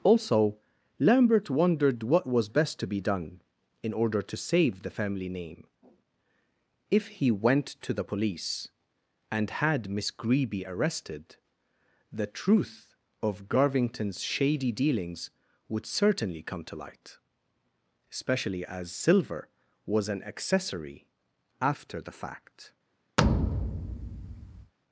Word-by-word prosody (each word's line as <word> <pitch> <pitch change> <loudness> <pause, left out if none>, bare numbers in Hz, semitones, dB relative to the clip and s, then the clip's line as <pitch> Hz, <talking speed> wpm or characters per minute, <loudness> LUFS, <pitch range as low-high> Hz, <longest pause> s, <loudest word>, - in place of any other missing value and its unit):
Also, 115 - +5 0.4
Lambert 230 -5 +6
wondered 145 -5 +3
what 165 +9 +3
was 120 -4 +2
best 150 +5 +1
to - - -3
be 100 -1 -3
done, 90 -3 -3 0.4
in 110 -1 -3
order 110 -2 +1
to - - -9
save 165 - +2
the - - -6
family 100 -3 -4
name. 90 -2 -10 1.2
If 210 +1 +3
he 195 - +1
went 120 +7 +3 0.2
to - - -3
the - - -3
police 100 -4 -3 0.6
and 110 -1 0
had 145 -6 0
Miss 100 +1 -2
Greeby 115 -5 0
arrested, 90 - -4 0.8
the 105 -1 -3
truth 160 - 0 0.3
of 100 -2 -3
Garvington's 125 -7 +1
shady 140 -3 +1
dealings 95 - -1 0.4
would 110 +1 -4
certainly 115 - +1
come - - -8
to - - -11
light, - - -14 0.9
especially 110 -9 -2
as 90 -1 -9
Silver 170 - +2 0.4
was 105 0 0
an 100 -2 -4
accessory 90 - -3 0.6
after - - -2
the - - -14
fact. - - -14
110 Hz, 115 wpm, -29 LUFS, 100-150 Hz, 1.2 s, Lambert